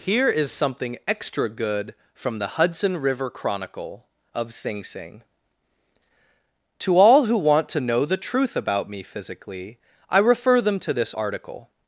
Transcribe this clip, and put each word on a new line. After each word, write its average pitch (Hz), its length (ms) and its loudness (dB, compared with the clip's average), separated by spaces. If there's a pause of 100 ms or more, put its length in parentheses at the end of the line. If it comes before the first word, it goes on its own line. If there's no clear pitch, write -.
Here 240 260 2
is 147 220 0
something 127 460 -2 (100)
extra 147 400 -2
good 107 460 -4 (220)
from 113 240 -6
the 101 180 -4
Hudson 175 400 2
River 135 320 -2
Chronicle, 95 800 -8 (260)
of 117 180 -4
Sing 107 320 -4
Sing. 92 380 -6 (1600)
To 180 180 2
all 233 280 8
who 220 120 0
want 151 320 2
to 160 100 -2
know 123 260 0
the 175 120 -2
truth 254 380 -2
about 101 340 -2
me 101 140 -10
physically, 95 760 -12 (320)
I - 80 2
refer 247 420 4
them 202 200 0
to - 120 -4
this 120 220 0
article. 104 580 -6 (180)